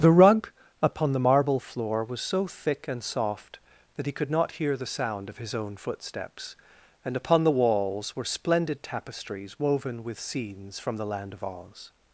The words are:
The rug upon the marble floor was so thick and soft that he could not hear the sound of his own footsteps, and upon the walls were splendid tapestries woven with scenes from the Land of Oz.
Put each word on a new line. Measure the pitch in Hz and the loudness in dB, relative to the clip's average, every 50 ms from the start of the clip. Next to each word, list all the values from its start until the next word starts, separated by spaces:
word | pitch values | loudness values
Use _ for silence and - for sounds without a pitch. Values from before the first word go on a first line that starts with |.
The | 151 165 | 8 8
rug | 165 175 185 196 220 220 - - _ _ _ _ _ _ | 10 10 10 10 8 6 0 -6 _ _ _ _ _ _
upon | - 147 - - 160 143 135 | 0 0 2 0 0 0 2
the | 131 | 2
marble | 127 123 131 139 139 143 139 127 | 4 6 6 6 4 2 0 -2
floor | - - - 123 113 107 110 113 113 | -2 -6 -6 -6 -2 -2 0 -2 -2
was | 113 123 113 | -4 -6 -8
so | - - - 190 196 | -6 -2 -2 -2 -2
thick | 180 - - - 156 143 - - | -4 -8 -4 -2 -2 -2 -2 -4
and | - 131 123 - | -8 -8 -6 -8
soft | - - 131 113 104 104 - - _ - - _ _ _ _ _ _ _ | -6 -2 -2 -2 -2 -2 -6 -10 _ -20 -20 _ _ _ _ _ _ _
that | - 135 | -6 -4
he | 143 | -4
could | 135 - 156 127 | -2 -4 -4 0
not | 151 160 165 - - | 2 2 2 0 -2
hear | - 160 143 139 | -4 -2 -2 -2
the | 127 131 | -2 -4
sound | 117 - - 131 113 107 101 101 104 | -8 -4 -4 -4 -4 -4 -6 -8 -10
of | 104 | -10
his | - 120 104 - | -10 -10 -6 -4
own | 113 107 104 101 | -4 -4 -6 -8
footsteps, | 98 - 123 - - - - - 104 92 - _ - - - - _ _ - - - - _ _ _ _ | -8 -8 -8 -8 -8 -10 -12 -10 -10 -10 -10 _ -14 -16 -16 -16 _ _ -20 -20 -20 -20 _ _ _ _
and | 135 127 | -6 -6
upon | 127 - - 170 165 160 | -6 2 2 4 4 6
the | 160 | 4
walls | 143 127 123 117 110 101 101 98 98 104 104 - - | 4 6 4 4 4 2 0 -2 -4 -6 -8 -8 -10
were | 135 117 | -8 -6
splendid | - - - _ 170 170 170 170 160 147 - | -6 -8 -6 _ 0 0 2 0 -2 -6 -8
tapestries | - - - 113 _ - 117 - - - 107 95 98 98 - - | -8 -8 -8 -8 _ -10 -14 -14 -10 -10 -10 -10 -10 -14 -8 -4
woven | 147 143 143 135 - 135 120 117 | 0 0 0 0 -2 -6 -8 -8
with | 110 117 110 | -8 -10 -10
scenes | - - - - 139 117 104 98 98 98 98 95 - | -10 -10 -8 -6 -6 -6 -6 -10 -14 -14 -14 -14 -8
from | - 131 113 | -6 -6 -4
the | 107 107 | -4 -4
Land | 104 104 98 101 98 98 | -4 -4 -6 -6 -10 -10
of | 95 101 | -8 -8
Oz. | 98 92 90 90 104 101 - - - _ _ _ _ | -8 -8 -10 -16 -18 -18 -20 -20 -20 _ _ _ _